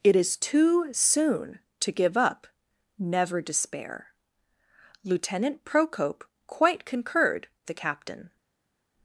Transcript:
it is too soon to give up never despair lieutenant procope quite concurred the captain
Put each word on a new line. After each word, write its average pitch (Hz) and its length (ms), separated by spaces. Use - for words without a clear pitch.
it 196 120
is 185 200
too 330 580
soon - 640
to - 120
give 180 260
up - 300
never 180 420
despair - 680
lieutenant 196 600
procope 302 600
quite - 380
concurred 240 640
the 165 80
captain - 560